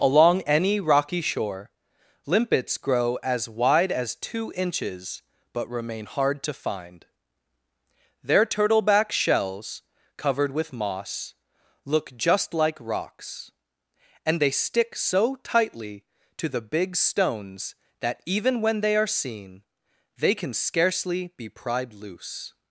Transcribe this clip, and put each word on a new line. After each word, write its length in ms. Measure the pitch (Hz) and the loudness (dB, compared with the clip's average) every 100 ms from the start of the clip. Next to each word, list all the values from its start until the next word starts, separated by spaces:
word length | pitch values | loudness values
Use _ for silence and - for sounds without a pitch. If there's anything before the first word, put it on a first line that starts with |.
Along 380 | 135 143 165 185 | 6 8 6 6
any 380 | - 151 190 208 | 2 2 2 0
rocky 420 | 160 147 147 175 | 4 4 4 -4
shore, 480 | - - 107 95 104 _ _ _ _ _ | -2 -2 -2 -4 -12 _ _ _ _ _
limpets 540 | - 190 233 139 - - | 0 2 4 0 0 -4
grow 400 | - 123 120 123 | 0 2 2 0
as 260 | 131 123 113 | -2 -2 -4
wide 440 | 110 123 156 185 | 0 4 4 4
as 240 | 127 123 | 0 -2
two 360 | - - 226 220 | -6 -8 -6 -6
inches 680 | - 180 - 107 92 92 - _ _ _ | -2 -2 -2 -4 -6 -10 -12 _ _ _
but 160 | 120 107 | -6 -4
remain 380 | 120 117 113 107 | -4 -4 -6 -6
hard 340 | - 139 143 | 0 0 0
to 140 | - | -6
find. 500 | 139 127 98 87 87 _ _ _ _ _ _ _ _ _ _ _ _ | -4 -6 -6 -10 -18 _ _ _ _ _ _ _ _ _ _ _ _
Their 200 | 117 165 220 | 0 2 2
turtleback 640 | - 208 220 202 202 220 | 0 2 2 4 2 2
shells, 720 | - - 123 98 95 - - _ _ _ - | -2 2 2 0 -6 -12 -16 _ _ _ -4
covered 340 | 143 131 143 | -2 0 0
with 220 | 139 160 | 0 -4
moss, 600 | 123 104 95 101 - - _ _ _ _ _ | -4 -2 -4 -8 -10 -12 _ _ _ _ _
look 320 | 139 151 - 123 | 0 0 0 -2
just 340 | 165 196 - | 2 2 2
like 260 | 165 156 156 | 0 0 0
rocks, 720 | 113 104 82 - - - - _ _ _ _ _ _ _ | -4 -4 -4 -14 -16 -16 -18 _ _ _ _ _ _ _
and 140 | - 165 | -2 2
they 100 | 143 | 2
stick 460 | - - 233 233 | 2 0 0 -2
so 400 | - - 185 233 269 | -2 0 2 2 0
tightly 640 | - 233 220 117 107 101 _ _ _ - | 0 2 2 -4 -10 -10 _ _ _ -6
to 120 | 156 | -2
the 120 | 123 | -2
big 340 | 107 160 185 | -2 -2 0
stones 800 | 180 - - 175 113 98 95 - - _ _ | 0 0 2 2 0 -6 -10 -12 -14 _ _
that 240 | 120 - | -4 -4
even 340 | - 196 226 247 | -2 0 0 2
when 220 | 214 214 | 0 2
they 140 | 208 | 2
are 120 | 214 214 | 2 2
seen 540 | - 135 107 95 92 _ _ _ _ _ _ | -2 -4 -8 -12 -18 _ _ _ _ _ _
they 160 | 156 | 0
can 200 | 214 156 | 0 -4
scarcely 760 | 117 - 165 180 - 185 180 175 - | -4 -2 2 2 0 -2 -4 -4 -10
be 100 | 110 | -12
pried 460 | - 123 123 127 | -8 -4 -2 -4
loose. 600 | 104 104 87 - - - _ _ | -10 -12 -12 -12 -12 -14 _ _